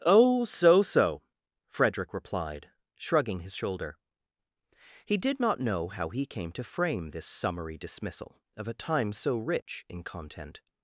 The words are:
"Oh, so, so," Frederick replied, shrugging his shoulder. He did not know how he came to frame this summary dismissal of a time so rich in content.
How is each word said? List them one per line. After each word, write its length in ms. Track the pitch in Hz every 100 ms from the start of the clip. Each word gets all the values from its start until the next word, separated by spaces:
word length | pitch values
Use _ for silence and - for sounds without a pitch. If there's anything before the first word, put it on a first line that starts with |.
"Oh, 400 | - 208 254 254
so, 380 | 240 - 175 185
so," 400 | 202 151 92 73 _ _ _ _ _
Frederick 460 | - 123 101 90
replied, 560 | 95 - 95 78 73 - _ _
shrugging 460 | _ - 160 113 92
his 140 | 87
shoulder. 440 | - 107 95 80 - _ _ _ _ _ _ _ _ - - -
He 120 | 202
did 220 | 262 277
not 200 | 233 -
know 280 | 123 92 87
how 220 | 95 82
he 160 | 107 139
came 260 | 113 85
to 100 | -
frame 460 | - - 175 110 80
this 160 | 80 -
summary 520 | - 107 87 80 78
dismissal 640 | 85 - 101 - - _ _ -
of 120 | 107
a 60 |
time 380 | 113 - 156 107
so 260 | 101 147 120
rich 480 | 120 170 - - -
in 140 | 87
content. 580 | - 90 76 - 76 - _ _